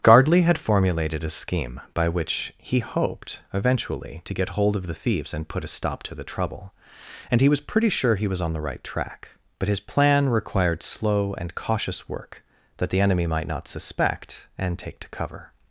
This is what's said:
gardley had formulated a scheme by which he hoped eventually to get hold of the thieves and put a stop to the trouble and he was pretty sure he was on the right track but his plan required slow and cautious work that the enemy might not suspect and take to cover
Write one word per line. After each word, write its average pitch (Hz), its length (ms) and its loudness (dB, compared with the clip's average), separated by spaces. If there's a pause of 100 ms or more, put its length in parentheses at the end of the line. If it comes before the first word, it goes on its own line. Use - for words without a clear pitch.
gardley 135 380 8
had 170 160 4
formulated 82 640 2
a 80 60 -2
scheme 67 500 -2 (140)
by 82 160 2
which - 480 -4
he - 220 -2
hoped - 600 -4 (140)
eventually 101 720 -2
to - 80 -6
get 92 160 -2
hold 104 260 2
of 92 120 -4
the 82 80 -4
thieves 90 360 -2
and 80 160 -6
put 87 160 -6
a 78 40 -6
stop - 360 -2
to - 120 -10
the 76 80 -8
trouble - 500 -6 (560)
and 120 100 4
he 139 100 6
was 147 100 2
pretty 220 300 0
sure 120 260 2
he 98 120 -2
was 92 140 -2
on 82 120 0
the 80 80 -2
right 71 220 -6
track - 520 -8 (240)
but 90 80 0
his 101 120 0
plan 143 480 2
required 95 540 0
slow 104 540 0
and 87 180 -8
cautious - 560 -4
work - 340 -10 (340)
that 90 120 -2
the 95 100 2
enemy 92 280 4
might 80 180 0
not 76 220 -6
suspect - 800 -4 (100)
and 90 220 -4
take - 200 -12
to - 100 -14
cover - 420 -10 (180)